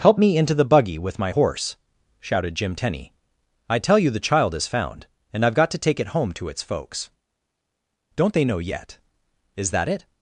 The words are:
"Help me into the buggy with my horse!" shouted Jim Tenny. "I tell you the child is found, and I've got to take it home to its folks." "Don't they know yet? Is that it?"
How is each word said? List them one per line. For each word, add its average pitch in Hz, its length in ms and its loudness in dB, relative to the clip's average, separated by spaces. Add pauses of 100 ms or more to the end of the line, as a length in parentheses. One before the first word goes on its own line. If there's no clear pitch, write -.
"Help 214 160 6
me 202 180 4
into 156 200 2
the 147 100 2
buggy 117 320 4
with 87 220 -6
my 95 120 -2
horse!" 92 480 -2 (440)
shouted 90 340 -2
Jim 92 220 -4
Tenny. 73 360 -6 (560)
"I 117 120 0
tell 202 180 4
you 160 140 2
the 107 80 -4
child 120 340 2
is 76 140 -6
found, 92 400 -6 (260)
and 110 100 0
I've 117 120 2
got 160 160 2
to 170 80 -6
take 151 200 0
it - 140 -6
home 127 200 -2
to 87 140 -8
its 73 140 -10
folks." - 480 -10 (1040)
"Don't 196 160 2
they 156 120 2
know 107 160 0
yet? 82 400 -8 (560)
Is 98 160 -4
that 90 160 0
it?" 196 180 -4 (160)